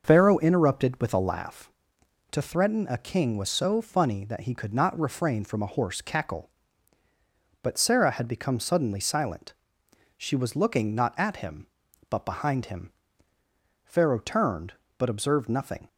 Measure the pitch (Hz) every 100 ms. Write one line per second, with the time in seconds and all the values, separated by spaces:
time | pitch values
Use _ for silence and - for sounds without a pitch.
0 | - 160 196 190 160 180 151 - 127 127
1 | 117 95 92 87 - - - _ _ _
2 | _ _ _ - - 170 208 220 196 120
3 | - 185 131 104 98 - 185 220 - 185
4 | 147 101 101 113 104 120 104 117 175 165
5 | 147 - 165 110 110 107 104 - 101 -
6 | - 156 - 82 - _ _ _ _ _
7 | _ _ _ _ _ _ - - - 247
8 | 160 - 117 120 - 123 - 175 123 101
9 | - 151 131 - - _ _ _ _ _
10 | _ _ - 139 123 147 220 139 107 110
11 | 120 - 107 - 92 76 - _ _ _
12 | _ 107 - 90 147 131 - 90 90 _
13 | _ _ _ _ _ _ _ _ _ -
14 | 160 117 - 220 175 85 90 - _ _
15 | 123 104 143 147 117 123 - 82 -